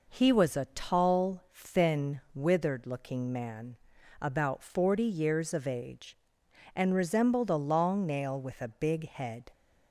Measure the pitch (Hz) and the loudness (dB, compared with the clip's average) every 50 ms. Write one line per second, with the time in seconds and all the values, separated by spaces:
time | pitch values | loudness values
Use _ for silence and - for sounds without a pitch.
0 | _ - - - 254 262 254 220 180 147 - 143 131 _ - - - - 185 180 | _ -20 0 4 4 6 8 6 4 4 2 -4 -6 _ -8 -12 -4 0 2 4
1 | 180 180 180 185 185 190 190 185 _ _ _ - - - - 190 170 165 156 147 | 4 4 4 4 2 0 -4 -8 _ _ _ -20 -20 -2 2 2 4 4 2 0
2 | 143 143 143 135 _ _ - 139 139 170 185 175 151 156 135 120 - 123 127 123 | -2 -4 -6 -8 _ _ -10 -2 2 2 2 2 2 -2 -4 -4 -6 -8 -10 -10
3 | - - 135 127 123 123 123 120 120 117 110 110 117 123 120 _ - _ _ - | -8 -8 -6 -4 -4 -4 -4 -6 -6 -8 -10 -12 -14 -14 -16 _ -20 _ _ -20
4 | - - - - - 147 127 156 147 139 131 - - - - 185 180 190 202 202 | -20 -20 -14 -8 -8 -4 -2 -2 -2 -2 -4 -6 -12 -6 -2 0 2 2 2 2
5 | 233 233 196 156 156 151 156 160 165 160 - 156 127 139 127 120 123 131 123 120 | 0 -2 -2 0 0 0 0 0 -2 -2 -4 -4 -4 -4 -4 -4 -8 -10 -14 -16
6 | - - - _ _ _ _ _ _ _ _ - - - - - 185 185 185 185 | -20 -20 -20 _ _ _ _ _ _ _ _ -20 -20 -12 -4 -2 0 2 2 2
7 | 180 160 - 214 233 247 240 247 240 196 170 151 143 143 156 160 170 180 190 202 | 0 2 2 2 2 2 2 0 0 0 0 0 0 0 2 2 2 2 0 0
8 | 196 160 143 143 139 135 131 139 131 131 - - 131 117 - _ 156 156 160 160 | -2 -2 -2 -2 -2 -4 -6 -6 -8 -10 -8 -8 -10 -10 -6 _ -2 -2 0 -2
9 | 160 - - - 131 120 113 120 123 - _ _ _ _ _ _ _ _ | -6 -12 -10 -8 -8 -8 -8 -12 -16 -20 _ _ _ _ _ _ _ _